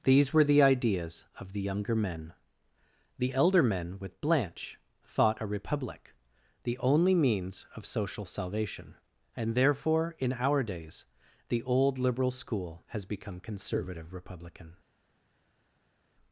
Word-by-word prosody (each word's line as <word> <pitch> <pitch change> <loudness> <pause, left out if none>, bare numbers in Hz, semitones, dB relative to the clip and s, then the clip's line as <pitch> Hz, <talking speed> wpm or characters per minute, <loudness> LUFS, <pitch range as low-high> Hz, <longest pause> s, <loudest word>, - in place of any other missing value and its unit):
These 135 +1 +5
were 155 -1 +8
the 145 0 +6
ideas 110 -12 +2
of 95 0 -11
the 100 - -3
younger 100 +3 -2
men. 85 -7 -3 0.8
The 125 +1 -1
elder 175 +6 +5
men 95 -6 -1
with 95 -2 -11
Blanche 145 - -1 0.3
thought 110 0 +1
a - - -2
republic 115 +6 -5 0.5
the 120 +1 -2
only 155 +9 +4
means 105 - +1
of - - -9
social - - -2
salvation 105 +3 -4 0.4
and 115 0 -3
therefore 160 +5 +2
in 130 -1 -1
our 135 +3 +2
days 85 -9 -8 0.4
the 120 -1 0
old 130 +2 +2
liberal 130 0 +1
school 95 -10 -5
has 105 -4 -6
become 95 -2 -8
conservative 90 -5 -5
republican. 90 -2 -13
115 Hz, 130 wpm, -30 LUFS, 95-135 Hz, 0.8 s, were